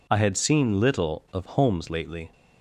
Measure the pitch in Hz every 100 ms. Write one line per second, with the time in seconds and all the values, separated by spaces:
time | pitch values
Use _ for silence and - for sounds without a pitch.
0 | _ 107 104 95 - 151 123 98 123 135
1 | 80 78 _ 92 - - 135 87 78 82
2 | 76 82 80 _ _ _